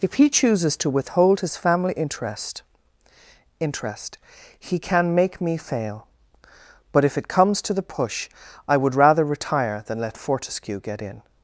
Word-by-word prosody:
If 190 - -1
he 285 +2 +6
chooses 210 - +3
to 155 - 0
withhold 180 +8 +3
his 175 -6 -4
family 180 +1 +1
interest 120 -9 -6 1.0
interest 155 -3 -6 0.4
he 180 -2 -4
can 175 -1 +1
make 180 +1 +1
me 165 -1 -1
fail; 110 -7 -7 0.9
but 145 - +6
if 145 - +1
it - - -5
comes 195 +2 +4
to 205 - -3
the 195 - -2
push, 185 - -5 0.4
I 145 - +4
would 135 -1 0
rather 150 +3 +6
retire 130 -7 -2
than 110 0 -6
let 115 -1 -6
Fortescue 130 -7 -5
get 105 +2 -9
in." 100 -1 -12
155 Hz, 155 wpm, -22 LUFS, 130-180 Hz, 1.0 s, he